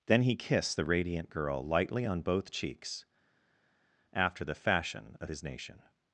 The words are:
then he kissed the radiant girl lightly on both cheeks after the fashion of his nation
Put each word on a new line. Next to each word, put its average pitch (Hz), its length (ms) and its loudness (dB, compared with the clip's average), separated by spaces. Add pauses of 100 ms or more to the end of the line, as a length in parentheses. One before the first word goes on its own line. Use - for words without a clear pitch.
then 117 160 6
he 123 120 4
kissed - 440 0
the 82 80 0
radiant 85 460 0
girl 71 340 -2
lightly 90 420 0
on 92 160 -2
both 92 300 0
cheeks - 540 -8 (1080)
after 92 320 2
the 76 100 -4
fashion - 680 -2
of 87 80 -8
his 78 160 -8
nation - 380 -12 (340)